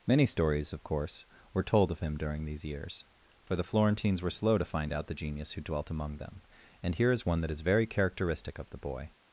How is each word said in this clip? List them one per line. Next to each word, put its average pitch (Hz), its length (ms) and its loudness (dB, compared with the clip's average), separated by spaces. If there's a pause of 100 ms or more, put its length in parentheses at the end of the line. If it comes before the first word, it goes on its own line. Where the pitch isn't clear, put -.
Many 135 180 6
stories, 76 480 0
of 73 100 -10
course, - 420 -4 (280)
were 95 100 0
told 98 280 4
of 80 80 -4
him 76 180 -2
during 76 280 -4
these 76 200 -6
years 73 400 -8 (380)
for - 120 -2
the 85 80 0
Florentines 104 580 2
were 87 80 0
slow 107 280 2
to 85 60 2
find 76 300 -2
out 73 140 -4
the - 60 -6
genius 73 400 -6
who 80 80 -6
dwelt 73 280 -4
among 76 280 -4
them - 240 -12 (400)
and 87 140 0
here 120 180 4
is 120 140 0
one 82 160 2
that 80 100 -2
is 76 100 -4
very 104 260 4
characteristic 87 720 -2
of - 100 -10
the - 80 -12
boy. 69 340 -8 (220)